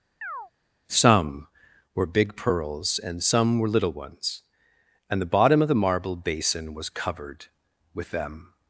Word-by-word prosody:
Some 80 - +4 0.5
were 95 0 -1
big 105 +5 0
pearls 75 -7 -2
and 85 -1 -9
some 115 +3 +3
were 110 - 0
little 110 0 +1
ones, - - -8 0.7
and 100 - -1
the 90 -2 -5
bottom 155 0 +6
of 155 - +1
the 150 - +2
marble 95 -3 -1
basin 80 -1 -3
was 80 +1 -8
covered 70 -1 -8 0.5
with - - -10
them. 75 +1 -9
90 Hz, 140 wpm, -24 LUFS, 80-105 Hz, 0.7 s, bottom